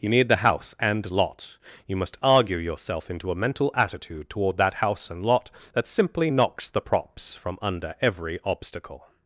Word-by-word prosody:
You 105 - -2
need 120 +2 +5
the - - +7
house - - +2
and 105 -1 0
lot; 95 +2 -2 0.3
you 95 - -5
must 90 -1 -4
argue 130 -9 +6
yourself 85 +1 -6
into 90 +1 -7
a 90 - -1
mental 135 +8 0
attitude 80 -2 -2
toward 95 -3 -1
that 95 -1 +4
house - - -2
and 85 +2 -10
lot 125 +3 +2 0.2
that 120 - 0
simply 170 -6 +1
knocks 125 -7 +1
the - - -1
props - - -2
from 90 +1 -8
under 90 -4 -4
every 90 -10 -1
obstacle. - - -6
100 Hz, 180 wpm, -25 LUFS, 90-125 Hz, 0.3 s, the